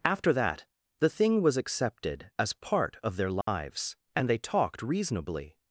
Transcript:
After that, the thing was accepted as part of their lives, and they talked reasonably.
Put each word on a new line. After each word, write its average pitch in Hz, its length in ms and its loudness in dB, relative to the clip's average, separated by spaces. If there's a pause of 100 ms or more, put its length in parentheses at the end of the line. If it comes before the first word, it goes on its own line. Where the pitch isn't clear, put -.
After 175 300 2
that, 120 320 0 (340)
the 160 100 4
thing 220 340 2
was 139 140 4
accepted - 800 -4
as 107 140 -2
part - 500 -2
of 95 140 -2
their 95 140 0
lives, 92 640 -4 (200)
and 127 140 2
they 113 100 2
talked 131 420 -2
reasonably. 92 760 -4 (120)